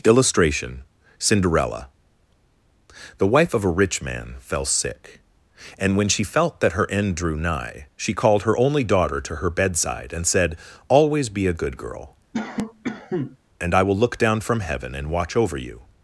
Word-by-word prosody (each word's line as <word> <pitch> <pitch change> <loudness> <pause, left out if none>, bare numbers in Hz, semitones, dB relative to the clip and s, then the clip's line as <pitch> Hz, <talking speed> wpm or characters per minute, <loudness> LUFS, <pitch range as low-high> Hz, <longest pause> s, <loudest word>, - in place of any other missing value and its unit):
[Illustration] 65 - +4 0.4
CINDERELLA 95 -6 +1 1.3
The 95 - +3
wife 155 +11 +4
of 115 - 0
a 95 - +2
rich 90 -1 +1
man - - -9
fell - - -5
sick: - - -1 0.6
and 95 0 +1
when 105 0 +2
she 95 - +3
felt - - 0
that - - +3
her - - 0
end 100 -2 -1
drew 85 -2 -3
nigh, 75 -7 -5
she - - -2
called 105 -1 +3
her 110 -1 +1
only 140 +3 +3
daughter 95 - +1
to - - -8
her 90 - -2
bedside, 80 -9 -1
and 85 0 -6
said, 85 -1 +2 0.3
"Always 145 -1 +4
be 100 -1 -2
a 90 - +2
good 80 - -6
girl, - - -13 1.4
and 85 0 -3
I 95 - +6
will 100 0 +2
look 120 +3 0
down 110 -1 +2
from 115 +2 -1
heaven 65 -7 -7
and 70 +2 -8
watch 85 +1 -3
over 110 -11 +1
you." 60 -2 -12
95 Hz, 170 wpm, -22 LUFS, 80-110 Hz, 1.4 s, I